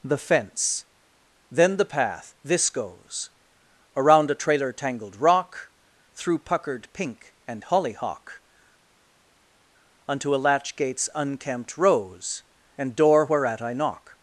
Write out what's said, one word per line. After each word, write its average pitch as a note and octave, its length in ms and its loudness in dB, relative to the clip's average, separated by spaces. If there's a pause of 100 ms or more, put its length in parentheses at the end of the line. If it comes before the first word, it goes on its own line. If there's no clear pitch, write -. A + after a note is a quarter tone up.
The C3+ 140 0
fence; - 680 -2 (640)
then F3 260 4
the G3 80 2
path A2+ 480 -4 (100)
this D#3+ 280 0
goes F#2 580 -10 (680)
Around D3+ 360 6
a C#3 40 0
trailer C#3 380 -2
tangled A2 420 -8
rock, F3 540 0 (460)
Through E3 240 -2
puckered C#3 520 -6
pink - 440 -12 (120)
and A2+ 160 -10
hollyhock, B2 800 -4 (1700)
Unto C#3+ 260 -2
a - 20 2
latch C#3 380 0
gate's C3 400 -4
unkempt C#3 600 -6
rose, G#2+ 680 0 (360)
And C3 180 -6
door D3+ 300 6
whereat C3+ 380 0
I A#2 120 -6
knock. C3 380 -4 (100)